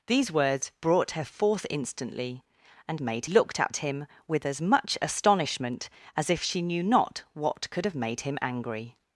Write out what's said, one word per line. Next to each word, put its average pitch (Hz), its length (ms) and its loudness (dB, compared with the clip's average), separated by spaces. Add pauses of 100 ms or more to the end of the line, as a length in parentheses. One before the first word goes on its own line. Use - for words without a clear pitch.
These 247 240 2
words 139 400 2 (100)
brought 165 300 4
her 160 140 -4
forth 208 440 0
instantly 123 760 -6 (440)
and 160 140 -4
made 117 260 -2
looked - 340 4
at - 180 0
him 143 280 -4 (220)
with 151 180 0
as 139 160 -2
much - 400 2
astonishment 147 880 2 (260)
as 147 140 0
if 170 120 2
she 180 200 -2
knew 175 220 0
not 214 400 2 (100)
what - 360 -4
could 180 160 -4
have 185 100 -4
made 113 260 -4
him 143 200 -4
angry. 120 540 -6 (200)